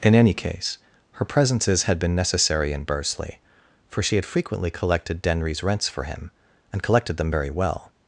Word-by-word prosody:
In 110 Hz, +1 st, +8 dB
any 115 Hz, -4 st, +8 dB
case, -, -, -4 dB, 0.4 s
her -, -, -3 dB
presences 115 Hz, -10 st, +3 dB
had 90 Hz, -4 st, +1 dB
been 85 Hz, 0 st, 0 dB
necessary 85 Hz, -5 st, +3 dB
in 70 Hz, 0 st, -6 dB
Bursley, 75 Hz, -1 st, -4 dB, 0.5 s
for -, -, -3 dB
she -, -, +2 dB
had 95 Hz, -2 st, +1 dB
frequently 95 Hz, -, -3 dB
collected 85 Hz, -1 st, -2 dB
Denry's 80 Hz, -3 st, -1 dB
rents 100 Hz, +3 st, +1 dB
for -, -, -6 dB
him, -, -, -10 dB, 0.4 s
and 100 Hz, -, -3 dB
collected 120 Hz, -5 st, +2 dB
them 80 Hz, -, -2 dB
very 75 Hz, -4 st, -2 dB
well. 90 Hz, -1 st, -3 dB
90 Hz, 180 wpm, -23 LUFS, 80-105 Hz, 0.5 s, In